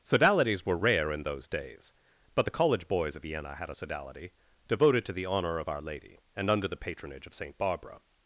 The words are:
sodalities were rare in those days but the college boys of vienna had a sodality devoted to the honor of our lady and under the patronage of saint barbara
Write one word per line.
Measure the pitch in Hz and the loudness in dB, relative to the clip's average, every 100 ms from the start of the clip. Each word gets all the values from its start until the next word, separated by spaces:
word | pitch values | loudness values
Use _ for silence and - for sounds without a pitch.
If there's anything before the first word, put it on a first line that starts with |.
sodalities | - 123 165 202 120 95 | 2 4 6 6 4 2
were | - 85 | 0 2
rare | 110 95 76 | 4 4 2
in | 76 | -2
those | 73 69 - | -4 -6 -4
days | 80 67 50 - _ _ _ _ | -6 -6 -14 -20 _ _ _ _
but | - 123 | -2 -2
the | |
college | - 165 110 - | 2 2 2 0
boys | 92 78 73 | 0 0 -6
of | |
vienna | 78 78 71 71 | -8 -8 -8 -10
had | 80 | -10
a | |
sodality | 76 76 76 69 69 90 _ _ _ - | -8 -8 -8 -8 -14 -16 _ _ _ -4
devoted | 113 151 127 - | 4 6 6 0
to | |
the | 90 92 | -4 0
honor | 95 85 82 | 2 2 -2
of | 80 | -2
our | 76 | -6
lady | 76 73 64 - _ | -6 -10 -12 -20 _
and | - 98 | -4 2
under | 107 95 | 2 0
the | - | -4
patronage | - 82 76 67 - | -8 -8 -12 -12 -12
of | |
saint | - 73 - | -12 -12 -4
barbara | 98 85 - - _ _ | -2 -2 -8 -18 _ _